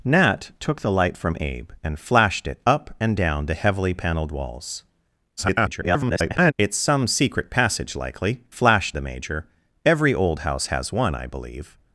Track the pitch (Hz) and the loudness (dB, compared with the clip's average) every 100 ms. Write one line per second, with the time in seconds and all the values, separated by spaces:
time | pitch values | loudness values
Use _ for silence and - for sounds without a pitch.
0 | 127 165 147 95 - - - 147 117 95 | 4 6 6 2 -6 -8 -4 -2 0 2
1 | 90 - 87 82 73 62 - - - 76 | 2 0 -4 -2 -4 -6 -12 -8 -6 -6
2 | - 120 104 - - 65 - 147 - - | 2 4 4 2 -8 0 2 2 -2 -4
3 | 113 101 85 73 73 80 104 98 92 90 | 0 2 0 0 -2 0 0 2 -2 0
4 | 87 82 76 73 64 60 - - _ _ | -2 -2 -2 -4 -8 -10 -12 -14 _ _
5 | _ _ _ - - 104 107 - - 90 | _ _ _ -4 -2 0 0 -2 -2 0
6 | 127 - 85 - 175 - 101 - - 139 | 0 0 -2 2 2 2 -2 0 0 2
7 | 120 - 135 - - - 120 - 69 69 | 2 2 0 0 -2 0 0 -2 -6 -6
8 | 64 - 95 127 _ - 123 107 - 71 | -8 -4 -4 -4 _ 2 4 4 0 -6
9 | 69 64 - 78 - _ _ _ 151 160 | -8 -8 -6 -6 -8 _ _ _ 2 4
10 | 151 104 92 76 82 69 - 69 64 101 | 2 2 0 0 -2 -4 -2 -4 -2 -2
11 | 117 64 62 65 62 62 - _ _ | -2 -2 -8 -10 -10 -12 -14 _ _